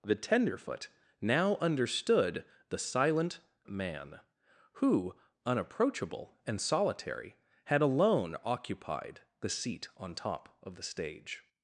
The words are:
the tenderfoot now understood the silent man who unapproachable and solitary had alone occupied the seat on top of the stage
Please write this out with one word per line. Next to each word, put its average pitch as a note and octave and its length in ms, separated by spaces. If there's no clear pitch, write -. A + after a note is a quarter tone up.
the G#2 120
tenderfoot G3 720
now E3 380
understood C3 880
the - 80
silent D#3 640
man D#2 520
who A#2+ 420
unapproachable B2+ 1000
and G#2+ 160
solitary D3+ 720
had D3 160
alone C#3 640
occupied - 760
the G2+ 100
seat - 380
on F2+ 180
top - 460
of F#2 140
the - 80
stage - 600